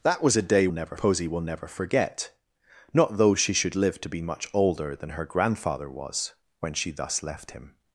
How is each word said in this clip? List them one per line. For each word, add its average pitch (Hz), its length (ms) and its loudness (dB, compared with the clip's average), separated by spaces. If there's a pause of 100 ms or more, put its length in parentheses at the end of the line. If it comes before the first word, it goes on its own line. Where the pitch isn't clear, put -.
That 170 180 2
was 143 160 4
a 110 40 4
day 95 280 4
never 82 260 -6
Posy 87 320 0
will 85 120 -4
never 82 260 -8
forget, - 640 -2 (600)
not 147 240 4
though 104 180 8
she - 180 0
should 92 240 -2
live 98 240 0
to - 80 -10
be 85 120 -6
much 82 320 -8
older 80 420 2
than 76 160 -10
her 76 140 -6
grandfather 80 640 0
was 67 460 -8 (260)
when 80 140 -6
she - 160 -4
thus 71 320 -6
left 76 300 -12
him. - 240 -18 (180)